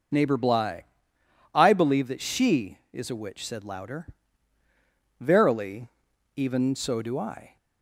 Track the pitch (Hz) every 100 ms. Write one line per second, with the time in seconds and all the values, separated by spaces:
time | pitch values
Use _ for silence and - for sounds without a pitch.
0 | _ 147 143 135 123 117 107 85 _ _
1 | _ _ _ _ _ 151 180 202 156 139
2 | 127 131 - - 254 147 92 - _ -
3 | 120 117 104 - - 117 101 95 98 147
4 | - - _ _ _ _ _ _ _ _
5 | _ _ 120 190 185 113 98 104 120 _
6 | _ _ _ - 135 127 127 135 - 117
7 | 113 135 214 - - _ _ _